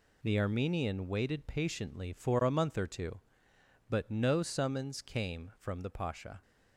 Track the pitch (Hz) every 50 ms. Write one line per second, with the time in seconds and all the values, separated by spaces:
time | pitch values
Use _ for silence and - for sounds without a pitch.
0 | _ _ _ _ - 113 104 104 104 101 107 117 131 160 175 170 139 104 95 95
1 | 95 90 98 104 120 135 151 151 - - - 147 160 165 - - 107 78 71 92
2 | 92 87 87 - - 127 123 123 123 127 139 156 165 151 - 107 95 85 - -
3 | 87 82 92 95 _ _ _ _ _ _ _ _ _ _ _ _ _ _ 113 107
4 | - - 107 110 120 127 143 170 170 - - - 135 135 135 135 131 139 135 -
5 | - - - 123 104 92 85 82 82 90 - _ - - 92 90 90 95 _ -
6 | 95 85 80 - - - 98 92 _ _ _ _ _ _ _